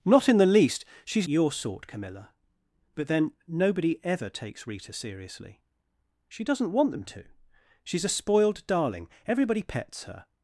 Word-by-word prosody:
"Not 275 +1 +6
in 240 - +7
the 195 - +8
least. 210 - +5 0.2
She's 210 -8 -1
your 155 0 +2
sort, 110 -7 -7
Camilla. 100 -1 -13 0.6
But 150 -2 -5
then 160 -1 +1 0.2
nobody 175 -1 0
ever 180 0 -3
takes 110 +1 -12
Rita 105 -3 -12
seriously. 95 -5 -12 0.7
She 225 - -10
doesn't 275 -4 -1
want 280 +2 +3
them - - -9
to. - - -16 0.6
She's 175 +1 -4
a - - 0
spoiled 210 -1 +2
darling. 130 - -2 0.2
Everybody 225 -2 +1
pets - - -9
her. - - -16
175 Hz, 155 wpm, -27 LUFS, -, 0.7 s, the